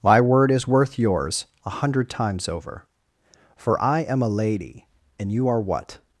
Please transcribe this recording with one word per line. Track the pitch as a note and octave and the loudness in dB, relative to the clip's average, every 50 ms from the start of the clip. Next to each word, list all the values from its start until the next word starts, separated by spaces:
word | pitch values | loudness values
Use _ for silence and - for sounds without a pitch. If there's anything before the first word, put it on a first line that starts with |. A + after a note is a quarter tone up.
| - | 6
My | G2+ G#2+ A#2 | 6 6 6
word | B2 B2 B2+ C3 C3+ C3 | 6 4 4 4 4 4
is | C3 C3 - | 2 0 0
worth | B2+ B2+ C3 C#3 C3+ - | 2 2 2 2 0 -2
yours | - A#2 G#2+ F#2 D#2 C#2+ D#2+ - - - _ _ _ _ | 0 0 2 2 0 -2 -4 -6 -8 -10 _ _ _ _
a | G2 | -12
hundred | - - - C#3+ C3 C3 B2 B2+ | -6 -4 -4 -2 0 -2 -2 -4
times | - - A#2 G#2 G2 F2+ - - | -4 -4 -4 -4 -4 -4 -6 -6
over, | E2 E2+ - - - - _ _ _ _ _ _ _ _ _ _ _ _ _ _ _ | -8 -8 -10 -12 -16 -16 _ _ _ _ _ _ _ _ _ _ _ _ _ _ _
for | _ - B2 G#2+ - | _ 0 0 0 2
I | - C3 D3 D#3+ | 2 0 0 -2
am | D#3+ - C3+ C3+ B2 | -2 -2 -2 -2 0
a | |
lady, | A2 G2+ G#2 A2 A2 A2 F#2+ E2 - - - _ _ _ _ _ _ _ - | 0 -2 -2 -2 -2 -2 -4 -6 -12 -16 -20 _ _ _ _ _ _ _ -10
and | G#2+ G2 | -6 -4
you | G#2 A#2 C3 | -2 -2 0
are | B2+ A#2+ A2+ | 0 0 0
what? | G#2 F#2+ E2+ C2+ - - - - _ _ _ _ | -2 -2 -4 -4 -6 -10 -20 -20 _ _ _ _